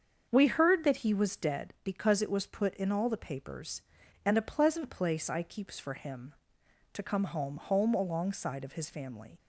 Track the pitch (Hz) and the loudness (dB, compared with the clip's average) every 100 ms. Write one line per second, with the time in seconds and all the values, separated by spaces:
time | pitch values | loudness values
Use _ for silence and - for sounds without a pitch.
0 | _ _ _ 254 277 - 330 370 302 269 | _ _ _ 6 6 6 6 6 4 2
1 | 220 202 202 - 156 139 - - - - | 0 2 0 0 -2 -2 -8 -8 -10 -2
2 | 220 202 214 196 - - 202 - 190 202 | 2 2 2 -2 -4 -2 -2 -2 -2 0
3 | 240 233 - 139 - 123 151 - _ _ | -2 -4 -6 -10 -8 -12 -10 -14 _ _
4 | - _ 202 214 214 - 302 330 277 - | -20 _ 2 2 0 4 4 4 -8 -2
5 | 175 160 - 147 175 - 196 - - 135 | 0 0 -2 -4 -4 -8 -10 -10 -10 -8
6 | 143 127 127 - _ _ _ _ _ - | -8 -10 -12 -18 _ _ _ _ _ -12
7 | - 202 185 160 139 147 - 196 220 220 | -2 0 0 -2 -4 -6 0 2 4 2
8 | 185 165 185 - 156 135 135 - 151 151 | 0 -2 -2 -4 -6 -6 -6 -8 -8 -8
9 | 135 110 117 170 | -8 -10 -14 -20